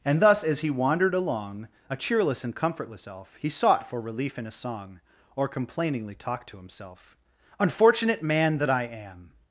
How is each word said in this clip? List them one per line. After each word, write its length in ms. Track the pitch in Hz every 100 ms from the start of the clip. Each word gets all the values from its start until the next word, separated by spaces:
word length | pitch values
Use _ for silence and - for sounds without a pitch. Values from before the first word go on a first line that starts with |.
And 180 | 143 156
thus 220 | 214 -
as 180 | 160 147
he 80 | 156
wandered 440 | 127 131 165 190
along, 540 | 185 180 113 101 101 110 _ _
A 100 | 131
cheerless 460 | - 233 175 127
and 120 | 123
comfortless 520 | - 160 - 127 104 -
elf, 300 | 95 98 -
He 100 | 151
sought 380 | - 226 165 -
for 140 | 123
relief 380 | 113 113 139 -
in 80 | 110
a 40 |
song, 480 | - 123 110 98 92 _ _ _
Or 120 | - 135
complainingly 680 | 139 123 - 165 131 107
talked 340 | 101 - 123 -
to 80 | 98
himself: 580 | 90 - 95 92 - _ _ _ _ -
"Unfortunate 640 | 196 - 220 226 226 226
man 340 | 156 156 160 151
that 120 | 143
I 180 | 127 120
am! 460 | 113 101 90 87 _ _